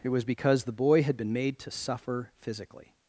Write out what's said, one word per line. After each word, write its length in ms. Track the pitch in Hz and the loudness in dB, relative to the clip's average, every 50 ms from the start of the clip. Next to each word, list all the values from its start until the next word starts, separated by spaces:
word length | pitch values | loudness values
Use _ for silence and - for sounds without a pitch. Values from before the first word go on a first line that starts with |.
| - | 0
It 60 | 127 | 0
was 140 | 127 127 117 | 0 0 0
because 400 | 120 123 - - 143 135 131 - | -2 -4 2 4 4 4 4 2
the 80 | 127 | -4
boy 320 | 113 107 127 143 156 165 143 | -4 0 4 6 6 6 6
had 120 | 143 135 | 2 0
been 180 | 117 110 107 113 | -2 -2 -2 -2
made 260 | 123 131 135 135 - | 0 -2 -2 -4 -6
to 120 | - - | -14 -14
suffer 600 | - - - - 123 - - - 123 123 120 - _ | -12 -8 -6 -6 -6 -6 -6 -6 -6 -6 -6 -10 _
physically. 580 | _ - 117 110 104 95 _ - - - _ _ _ _ | _ -8 -8 -8 -8 -10 _ -16 -20 -20 _ _ _ _